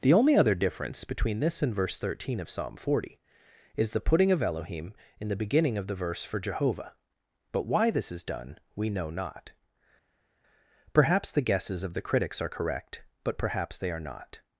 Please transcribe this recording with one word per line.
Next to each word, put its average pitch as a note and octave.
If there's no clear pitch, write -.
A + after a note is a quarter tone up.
The C3
only C4+
other B2
difference F2+
between -
this D#3
and B2
verse F#2+
thirteen G#2
of E2+
Psalm B1
forty., -
is A2
the G#2+
putting F#3+
of E3+
Elohim E2
in G#2+
the G#2
beginning A2+
of G2
the G2+
verse F2
for« G#2
Jehovah, G2+
but F#2
why F#3+
this C3+
is F2
done, B1
we G#2+
know F2+
not; F2
perhaps, D#3
the C#3+
guesses F#2+
of E2+
the F#2
critics G#2
are E2
correct, -
but -
perhaps G#2
they F#2
are E2
not. C#2